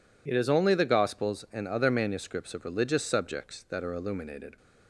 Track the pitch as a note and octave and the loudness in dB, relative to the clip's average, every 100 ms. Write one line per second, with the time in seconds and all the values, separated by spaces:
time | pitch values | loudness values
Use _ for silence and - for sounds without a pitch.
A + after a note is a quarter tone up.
0 | _ _ C#3+ B2 A#2+ D3 G3 F3+ C#3+ A#2 | _ _ -2 0 4 4 4 4 4 4
1 | G2+ - G#2 G2+ - A2 G2 A2+ C3 A#2+ | 4 0 -4 -4 -8 -8 -4 2 2 2
2 | G#2+ F#2+ - F2 - - - F#2 B2 D3+ | 0 -2 -6 -8 -8 -12 -6 -2 0 0
3 | - A2+ E2+ D2 - - - F#2 F2 F2 | 0 -2 -2 -8 -10 -20 -8 -6 -4 -6
4 | F#2+ F#2+ D2+ C#2+ C#2+ - _ _ | -6 -6 -8 -12 -14 -18 _ _